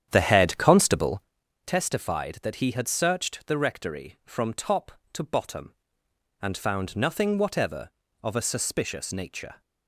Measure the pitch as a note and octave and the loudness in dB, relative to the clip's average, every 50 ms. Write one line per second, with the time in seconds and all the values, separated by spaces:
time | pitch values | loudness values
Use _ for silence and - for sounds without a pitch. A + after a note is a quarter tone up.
0 | _ _ - G2+ E2+ - A2 G2 F#2 E2+ - - - - F3 G3 - - - D2 | _ _ 4 4 6 8 6 6 6 6 2 4 6 8 8 8 8 4 2 2
1 | D#2 C2+ D#2+ G2+ _ _ _ _ _ _ _ _ _ - - F#3 - - - - | 2 -2 -2 -4 _ _ _ _ _ _ _ _ _ -2 -2 -2 0 -2 -4 -4
2 | - - E2+ D2+ C#2 C#2+ D#2+ - - A2 G2 - C3 B2+ A#2 B2+ A#2+ - - - | -2 -4 -4 -4 -4 -6 -10 -6 -6 -6 -4 0 -2 -2 0 -2 -4 -2 -2 0
3 | E3+ E3+ F3+ F3+ - - - - - - D3+ D3 D3 C3 - - - F2 D2+ C#2+ | 0 0 0 0 -4 -8 -8 -10 -4 -4 -2 0 0 -2 -2 -4 -8 -6 -6 -6
4 | C#2 - - _ _ - - - A#2 A2+ A2 - - - G3+ F3+ _ - - - | -12 -14 -20 _ _ -8 -4 -2 -2 -2 -2 -6 -2 0 0 0 _ -8 -20 -20
5 | _ _ - - D#3+ - - B2 - - - D#2+ C#2+ - _ _ _ _ _ _ | _ _ -10 -10 -6 -2 -2 -4 -2 -4 -12 -12 -14 -14 _ _ _ _ _ _
6 | _ _ _ _ _ _ _ _ - G2 F#2 - - A2 G2 G2 F#2+ F#2 - G2+ | _ _ _ _ _ _ _ _ -6 -6 -6 -2 -2 -2 0 0 -2 -4 -2 -2
7 | A#2+ E3 - - G#3 G#3 G#3 G3 G#3 F#3+ - E3+ A2+ E2+ - C2+ - - _ _ | -2 -2 0 0 0 0 2 0 0 0 0 -2 -2 -2 -2 -10 -12 -14 _ _
8 | _ _ _ _ - A2+ G2+ A#2 - - - A#2+ - - - - A2+ - - D2 | _ _ _ _ -6 -2 -2 -2 -2 -2 -4 -2 -4 -2 -2 -2 -2 -2 -6 -8
9 | - - F#2+ F#2+ F2+ - - - - - - _ _ _ _ _ _ | -8 -6 -6 -6 -6 -8 -10 -12 -12 -12 -16 _ _ _ _ _ _